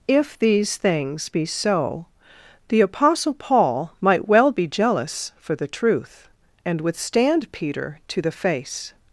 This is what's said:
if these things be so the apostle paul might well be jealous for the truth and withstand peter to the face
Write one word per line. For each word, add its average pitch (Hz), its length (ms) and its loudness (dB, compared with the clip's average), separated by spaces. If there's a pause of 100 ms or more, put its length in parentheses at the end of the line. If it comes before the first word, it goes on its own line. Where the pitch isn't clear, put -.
if 285 300 0
these 208 400 2
things 151 520 -2
be 160 180 -2
so 165 600 -2 (640)
the 220 120 2
apostle 294 540 2
paul 165 640 2
might 190 280 2
well 233 220 6
be 185 160 -2
jealous 202 760 -2
for - 140 -4
the 143 120 -4
truth - 640 -2 (360)
and 170 160 -2
withstand 240 720 0
peter 143 560 -8
to - 120 -4
the 160 100 -2
face - 640 -6 (200)